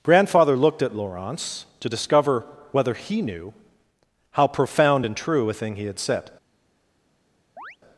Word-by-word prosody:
Grandfather 170 -4 +6
looked 155 +3 +2
at 130 -5 -1
Laurence, 95 -3 -7 0.2
to - - -4
discover 135 +3 +2 0.3
whether 135 -4 +1
he 210 - -5
knew 85 - -8 0.8
how 140 -1 +4
profound 140 -1 +2
and 110 -1 -5
true 150 -9 0
a - - -2
thing 110 0 -7
he 105 +1 -8
had 100 - -9
said. - - -3
135 Hz, 135 wpm, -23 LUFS, 110-150 Hz, 0.8 s, Grandfather